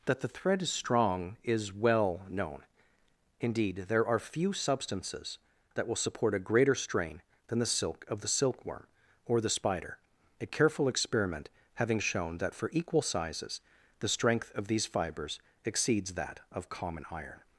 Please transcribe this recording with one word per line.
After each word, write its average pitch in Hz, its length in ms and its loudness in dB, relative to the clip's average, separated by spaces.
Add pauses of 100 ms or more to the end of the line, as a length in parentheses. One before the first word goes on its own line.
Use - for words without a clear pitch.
That - 160 0
the 131 60 -2
thread 190 340 0
is 170 100 -2
strong 101 720 2
is 107 300 0
well 101 560 4
known. 85 340 -4 (760)
Indeed, 104 480 0
there 113 180 4
are 110 140 2
few 180 340 -2
substances - 840 -4 (380)
that 107 120 -2
will 113 80 -2
support 113 380 0
a 101 60 0
greater 120 360 6
strain 80 460 -2 (260)
than 117 120 0
the 120 60 4
silk - 420 -2
of 107 140 -4
the 107 60 -6
silkworm, - 600 -2 (380)
or 117 160 4
the 107 80 0
spider; - 500 -2 (400)
a 113 60 -4
careful 151 420 2
experiment 92 640 0 (260)
having 113 240 0
shown 85 400 -2
that 92 140 -2
for - 180 -6
equal 160 300 2
sizes - 600 -4 (380)
the 110 80 -2
strength 117 480 2
of 101 120 -4
these 110 180 0
fibers 78 540 -4 (260)
exceeds 101 480 0
that 82 260 -6 (120)
of - 180 -8
common 82 420 -6
iron. 78 300 -10 (160)